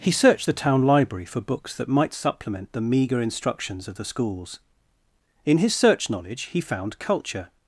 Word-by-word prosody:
He 190 - +1
searched 235 +1 +5
the 155 - +3
town 135 -3 +2
library 130 -10 +4
for 85 - -6
books - - -6
that - - -6
might 145 +3 +2
supplement 105 -9 -5
the 115 - -6
meagre 130 +1 +1
instructions 100 -4 -4
of 100 - -12
the 110 - -9
schools. 100 -6 -6 0.8
In 150 +1 +5
his 220 +5 +3
search 220 -4 +5
knowledge 115 +4 -6
he 175 - 0
found 105 - -6
culture. - - -3
125 Hz, 180 wpm, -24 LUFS, 100-150 Hz, 0.8 s, searched